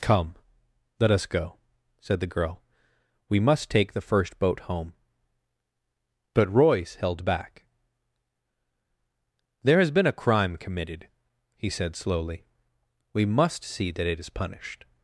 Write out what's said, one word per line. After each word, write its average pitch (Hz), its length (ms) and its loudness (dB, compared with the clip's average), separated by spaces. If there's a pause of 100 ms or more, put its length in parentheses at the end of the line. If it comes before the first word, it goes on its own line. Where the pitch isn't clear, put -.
"Come, 87 340 2 (640)
let 110 120 4
us 98 140 2
go," 85 320 -4 (420)
said 95 200 -2
the 90 80 -4
girl. 87 360 -4 (680)
"We 104 100 2
must 139 300 2
take 101 240 2
the 101 80 -6
first - 380 -2
boat 92 220 0
home." 85 320 -8 (1400)
But 101 180 2
Royce 120 440 2
held 87 280 -4
back. - 440 -4 (2000)
"There 151 160 6
has 170 120 2
been 180 160 2
a 135 40 2
crime 101 460 0
committed," 85 500 -8 (480)
he 104 140 -6
said 85 260 -4
slowly. 82 500 -4 (680)
"We 107 120 2
must 131 380 0
see - 280 -6
that 85 160 -4
it 82 120 -2
is - 120 -14
punished." - 560 -10 (180)